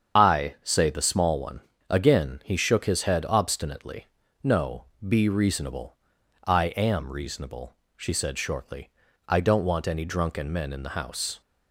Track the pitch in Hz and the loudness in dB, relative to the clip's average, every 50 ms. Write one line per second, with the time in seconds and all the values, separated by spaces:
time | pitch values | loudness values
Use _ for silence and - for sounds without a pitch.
0 | _ _ _ 107 104 98 82 73 71 73 - _ _ - - - 82 76 73 76 | _ _ _ 6 8 8 6 2 0 -6 -8 _ _ -2 2 2 2 2 2 0
1 | - - - 92 87 82 78 71 62 - - - _ _ _ _ _ _ - 95 | -4 0 2 2 2 2 2 0 -4 -10 -12 -14 _ _ _ _ _ _ -2 4
2 | 95 147 143 98 76 65 65 - _ - 98 82 - - 120 107 - - 92 - | 4 6 4 4 2 -2 -8 -12 _ -6 -4 -2 0 2 0 2 2 0 -2 0
3 | - 98 92 82 - - 107 107 95 - - - 82 73 69 - - - - - | 0 0 0 0 0 2 0 2 2 0 -4 -6 -6 -8 -8 -10 -12 -14 -14 -14
4 | - _ _ _ _ _ _ _ - 139 120 90 73 64 62 62 - _ _ _ | -16 _ _ _ _ _ _ _ 0 2 2 2 2 -2 -8 -12 -16 _ _ _
5 | 110 98 110 110 107 104 98 104 104 98 - - 73 67 67 65 57 - _ _ | -2 0 2 2 4 2 2 2 2 2 2 0 -4 -6 -6 -8 -10 -12 _ _
6 | _ _ _ _ _ _ _ _ - 92 92 87 85 85 - 101 104 113 104 85 | _ _ _ _ _ _ _ _ 0 2 4 4 4 2 0 0 0 0 0 -2
7 | 69 65 67 71 71 - - - 73 69 60 62 64 - _ _ _ _ _ _ | -4 -6 -8 -8 -8 -8 -8 -10 -10 -10 -10 -12 -12 -14 _ _ _ _ _ _
8 | - - 110 - - 73 67 - - - 76 65 - _ 62 67 - _ _ _ | -6 -4 -4 -2 -4 -4 -4 -4 -4 -4 -6 -6 -6 _ -14 -14 -14 _ _ _
9 | _ _ _ _ _ - - 90 87 107 107 107 87 90 85 82 - 90 82 80 | _ _ _ _ _ 0 0 2 4 4 4 4 4 0 0 0 0 -2 -4 -4
10 | 82 85 - 87 85 82 - - 73 73 82 85 76 69 69 69 67 69 - - | -4 -4 -2 0 0 0 -2 -4 -6 -4 -4 -4 -4 -6 -8 -8 -10 -8 -8 -8
11 | 67 62 - - - - - - _ _ _ _ _ _ | -8 -8 -8 -8 -8 -8 -8 -12 _ _ _ _ _ _